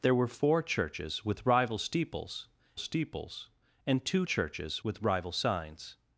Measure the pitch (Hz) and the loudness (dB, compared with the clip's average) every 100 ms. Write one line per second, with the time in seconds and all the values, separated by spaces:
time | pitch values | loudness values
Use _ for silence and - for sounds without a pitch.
0 | 131 123 120 - 147 165 160 - 82 - | 6 4 2 2 4 4 2 -2 -2 -4
1 | 80 - 107 101 127 123 123 110 - 170 | -6 -4 -2 0 4 4 4 -2 -2 -2
2 | 156 - 120 - - _ _ - - 165 | -2 -6 -8 -10 -14 _ _ -12 -4 -2
3 | 151 78 80 - - _ _ _ - 131 | -2 -4 -8 -12 -16 _ _ _ 0 0
4 | - 190 180 - 82 - 80 - 90 - | 2 0 2 0 0 -4 -6 -4 -4 0
5 | 107 92 87 - 123 92 78 78 - - | 0 0 -2 -2 0 0 -4 -14 -18 -18
6 | _ | _